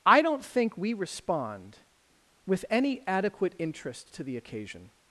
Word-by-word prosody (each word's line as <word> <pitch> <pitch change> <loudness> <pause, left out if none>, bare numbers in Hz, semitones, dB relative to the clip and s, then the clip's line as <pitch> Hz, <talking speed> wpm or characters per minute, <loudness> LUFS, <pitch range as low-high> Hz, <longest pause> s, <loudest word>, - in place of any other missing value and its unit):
I 295 - +12
don't 300 -3 +1
think 235 -5 +1
we 205 +6 0
respond 130 - -4 0.7
with 190 -1 +1
any 255 +3 +2
adequate 190 -1 +1
interest 155 -6 -7
to 160 - -8
the 135 -4 -6
occasion. 105 -6 -11
185 Hz, 140 wpm, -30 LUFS, -, 0.7 s, I